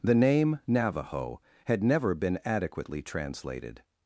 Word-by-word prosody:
The 120 - +5
name 150 +5 +5
"Navajo" 110 - -1 0.2
had 100 - +1
never 120 - +3
been 90 +3 -1
adequately 90 - -3
translated. 70 -2 -8
110 Hz, 120 wpm, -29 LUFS, 75-125 Hz, 0.2 s, The